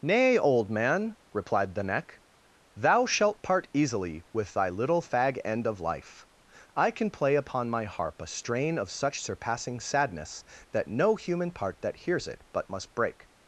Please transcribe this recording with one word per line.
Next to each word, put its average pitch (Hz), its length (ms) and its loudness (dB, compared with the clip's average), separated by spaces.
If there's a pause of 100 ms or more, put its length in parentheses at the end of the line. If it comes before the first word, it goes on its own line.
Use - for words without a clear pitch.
"Nay, 247 320 4
old 120 360 4
man," 156 440 0 (180)
replied 98 420 0
the 101 80 -4
Neck, 98 380 -4 (560)
"thou 185 280 4
shalt - 380 2
part 185 300 0
easily 98 580 0
with 107 220 -2
thy 95 160 2
little 131 320 0
fag 127 420 0
end 110 240 -2
of 104 140 -4
life. 80 440 -6 (520)
I 180 140 2
can 220 200 -2
play 143 240 2
upon 127 340 -2
my 117 140 -2
harp 92 380 -6
a 85 60 -10
strain 139 520 -2
of 101 120 -4
such - 300 -2
surpassing 117 600 -6
sadness 101 640 -2 (260)
that - 160 0
no 175 300 2
human 175 340 -4
part 101 300 -6
that - 160 -4
hears - 320 -4
it - 140 -12 (100)
but - 160 -4
must 98 260 -10
break. - 320 -2 (200)